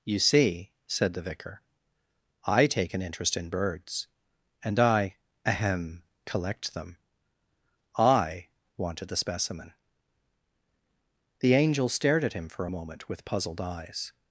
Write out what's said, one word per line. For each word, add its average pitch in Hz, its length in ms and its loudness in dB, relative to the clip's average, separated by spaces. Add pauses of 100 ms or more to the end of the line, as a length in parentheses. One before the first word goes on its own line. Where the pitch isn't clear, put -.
"You 104 120 0
see," 95 540 4 (160)
said 92 260 0
the 92 80 -8
Vicar, 85 400 -10 (840)
"I 110 200 6
take 95 300 0
an 92 80 -2
interest 87 340 -4
in 85 140 -6
birds, 90 560 -4 (560)
and 107 160 0
I 110 380 4 (280)
(ahem) 90 560 0 (240)
collect - 480 -4
them. 85 240 -12 (1000)
I 101 520 4 (300)
wanted 85 320 -4
the 95 100 -4
specimen" 87 560 -6 (1700)
The 127 120 6
Angel 139 360 4
stared 151 340 2
at 120 80 -2
him 82 160 -8
for - 180 -6
a 87 60 -4
moment 82 400 -8
with - 160 -10
puzzled 87 340 -4
eyes. 87 540 -8 (180)